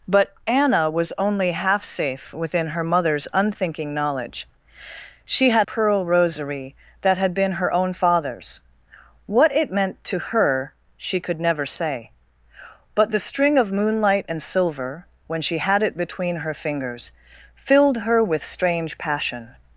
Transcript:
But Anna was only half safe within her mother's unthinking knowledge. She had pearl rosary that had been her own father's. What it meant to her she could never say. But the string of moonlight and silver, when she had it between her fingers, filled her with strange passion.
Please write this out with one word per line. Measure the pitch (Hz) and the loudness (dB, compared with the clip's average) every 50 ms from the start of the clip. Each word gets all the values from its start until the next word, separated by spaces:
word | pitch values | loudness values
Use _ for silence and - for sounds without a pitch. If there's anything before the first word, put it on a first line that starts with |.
| _ | _
But | - 190 202 196 - _ _ _ | 4 4 4 4 2 _ _ _
Anna | - 240 269 294 277 220 170 156 156 | 0 2 2 4 4 4 2 2 2
was | 156 165 165 - - - | 0 2 0 0 0 0
only | 190 208 208 196 190 180 | 0 0 0 0 0 -2
half | 165 175 185 190 196 202 - | -2 -2 0 0 0 0 0
safe | - - - 160 139 131 135 - - - | -4 -2 -2 -2 -4 -4 -8 -12 -14 -8
within | 156 165 156 - 170 165 | -6 -6 -2 -2 -2 -2
her | 160 156 170 160 | -2 -4 -4 -2
mother's | 165 170 180 170 160 151 143 - - - | 0 0 2 2 2 0 0 -2 0 0
unthinking | 185 202 214 202 - 196 170 151 - 151 147 147 | 0 0 0 -2 -2 -4 -4 -4 -6 -8 -6 -4
knowledge. | 151 147 147 143 131 117 - - - - _ _ _ _ _ _ - - - - - - - - _ _ | -2 -2 -2 -2 -4 -6 -8 -10 -12 -12 _ _ _ _ _ _ -20 -20 -18 -18 -18 -20 -20 -20 _ _
She | - - - 262 254 | -2 0 2 4 4
had | 220 226 202 | 4 4 2
pearl | - - 233 220 208 208 196 180 | 2 0 0 2 2 2 2 2
rosary | 170 175 175 175 170 151 151 147 139 143 139 131 131 - - - - _ _ | 2 4 4 4 2 0 -4 -4 -6 -6 -8 -8 -12 -16 -20 -20 -20 _ _
that | - 190 190 180 | 2 2 2 4
had | 190 190 175 | 2 0 0
been | 190 196 190 | 0 0 0
her | 180 165 185 - | 0 -2 -2 0
own | - 180 185 185 | 2 0 0 0
father's. | 180 - - 175 175 170 147 135 117 92 - - - - _ _ _ _ _ _ - - - - _ _ _ | 0 2 2 4 4 2 0 -2 -8 -6 -6 -6 -6 -6 _ _ _ _ _ _ -20 -20 -20 -20 _ _ _
What | - 202 233 302 311 | 0 2 4 4 4
it | - 302 311 - | 4 0 0 0
meant | 180 202 196 190 - _ _ | 0 -2 -2 -2 -4 _ _
to | - 208 170 | -4 -4 -4
her | - - 226 226 190 147 131 131 135 151 _ _ _ _ _ | -4 -2 0 2 2 4 2 0 -2 -6 _ _ _ _ _
she | _ - - - 180 | _ -6 -4 -4 -4
could | - - 170 156 | -2 -4 -4 0
never | 170 170 160 151 143 | 0 0 0 0 -2
say. | 139 - - 170 156 139 120 113 - _ _ _ _ _ _ _ _ _ - - - - _ _ _ _ | 0 0 0 0 -2 -4 -6 -10 -16 _ _ _ _ _ _ _ _ _ -20 -20 -20 -20 _ _ _ _
But | 202 214 208 | 2 2 2
the | 208 208 | 2 0
string | - - - - 277 285 302 277 | 0 -2 0 2 2 4 4 4
of | 226 196 | 2 2
moonlight | 196 202 208 214 220 220 214 202 196 202 - - | 0 0 0 0 0 2 2 2 2 2 0 -4
and | 165 160 | -4 -2
silver, | - - - 190 180 170 147 139 127 127 139 175 180 _ _ _ _ | -2 0 2 2 2 0 0 -4 -8 -8 -8 -12 -16 _ _ _ _
when | - 160 160 | -6 -4 -4
she | 156 - 170 156 | -2 -2 -2 -2
had | - 190 196 202 | 0 0 2 2
it | 214 - - 160 | 2 0 -2 -4
between | 175 - - - 180 175 175 | -6 -6 -4 -4 -4 -4 -4
her | 160 147 156 147 | -4 -6 -6 -8
fingers, | - - 156 147 143 135 123 120 120 - - - _ _ - - - - - _ | -4 -6 -6 -4 -4 -4 -6 -4 -4 -6 -6 -6 _ _ -20 -20 -20 -20 -20 _
filled | - - - 269 285 285 285 254 226 | -20 2 4 6 6 6 6 2 0
her | 208 220 233 226 226 | 0 2 2 2 2
with | 185 160 147 | 2 0 0
strange | - - - - 185 175 170 170 165 151 - | 0 -2 0 0 0 0 0 0 -4 -6 -8
passion. | - - 160 147 143 - - 135 120 117 113 - - _ _ _ | -8 -4 -4 -4 -2 -4 -6 -6 -8 -12 -14 -20 -20 _ _ _